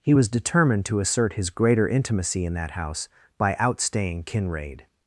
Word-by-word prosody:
He 145 Hz, -, +4 dB
was 135 Hz, -7 st, +6 dB
determined 120 Hz, -, +2 dB
to 105 Hz, -2 st, -1 dB
assert 105 Hz, +2 st, +1 dB
his 95 Hz, -5 st, -3 dB
greater 110 Hz, +3 st, +3 dB
intimacy 100 Hz, -8 st, -1 dB
in 85 Hz, -, -4 dB
that 85 Hz, -3 st, -6 dB
house 80 Hz, -1 st, -6 dB, 0.3 s
by 100 Hz, -1 st, +1 dB
outstaying 105 Hz, -7 st, -1 dB
Kinraid. 80 Hz, -, -6 dB
100 Hz, 165 wpm, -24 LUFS, 85-115 Hz, 0.3 s, was